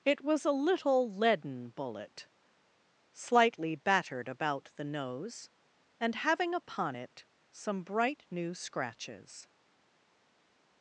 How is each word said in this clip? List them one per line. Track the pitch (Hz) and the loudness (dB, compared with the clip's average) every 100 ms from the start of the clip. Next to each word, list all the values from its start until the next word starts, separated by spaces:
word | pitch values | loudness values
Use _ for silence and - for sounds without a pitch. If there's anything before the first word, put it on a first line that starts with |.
It | 277 285 | 4 2
was | 277 311 | 2 2
a | 320 | 2
little | 277 302 381 285 262 247 | 2 2 2 4 2 2
leaden | 190 226 196 147 127 120 | 2 2 2 -2 -8 -10
bullet, | 131 135 104 101 - - _ _ _ _ _ _ _ _ | -8 -6 -8 -12 -16 -20 _ _ _ _ _ _ _ _
slightly | - - 240 233 - 160 | -16 4 6 6 4 -4
battered | 156 - 190 - 127 120 | 0 4 4 2 -8 -8
about | 127 156 139 - | -2 0 0 -6
the | - | -10
nose, | 147 147 131 127 208 - - _ _ _ _ _ | -6 -4 -4 -6 -8 -12 -18 _ _ _ _ _
and | 233 | -4
having | 226 294 330 349 | 0 0 0 0
upon | 349 - - 165 | -2 -6 -4 -4
it | 123 127 - - _ _ | -4 -10 -16 -20 _ _
some | - - 196 | -8 -4 -4
bright | 175 208 240 294 _ | -2 0 0 -2 _
new | 175 170 | -6 -6
scratches. | 175 - 160 123 110 - 101 - - - _ _ _ _ _ _ _ _ _ _ _ _ _ | -6 -6 -4 -4 -6 -14 -14 -16 -20 -20 _ _ _ _ _ _ _ _ _ _ _ _ _